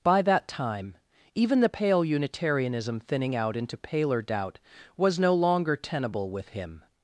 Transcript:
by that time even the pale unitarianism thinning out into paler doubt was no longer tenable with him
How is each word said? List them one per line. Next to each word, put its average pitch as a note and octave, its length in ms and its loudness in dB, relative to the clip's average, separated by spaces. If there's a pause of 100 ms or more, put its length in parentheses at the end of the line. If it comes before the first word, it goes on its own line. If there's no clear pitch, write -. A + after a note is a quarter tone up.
by F#3 200 6
that F#3+ 240 2
time G#2 480 -6 (380)
even A#3+ 280 2
the A#3 80 4
pale G3 360 2
unitarianism C3+ 960 -2
thinning C3 360 -4
out A2 200 -2
into A#2 220 -6
paler D3 440 -2
doubt G2+ 360 -4 (400)
was F3+ 220 2
no F3+ 140 4
longer F3 420 2
tenable G#2+ 540 -6
with F#2+ 200 -8
him D#2+ 340 -10 (200)